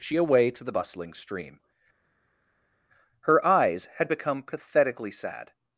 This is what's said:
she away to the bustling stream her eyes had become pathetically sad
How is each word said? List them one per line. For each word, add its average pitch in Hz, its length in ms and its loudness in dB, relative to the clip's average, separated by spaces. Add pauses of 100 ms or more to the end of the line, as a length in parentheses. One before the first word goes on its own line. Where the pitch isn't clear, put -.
she - 160 -2
away 135 360 4
to 123 120 -16
the 123 80 -8
bustling 87 460 -6
stream 78 460 -12 (1600)
her 156 240 4
eyes 123 380 2 (140)
had 160 100 -2
become 139 380 -4
pathetically 127 680 -2
sad - 420 -12 (260)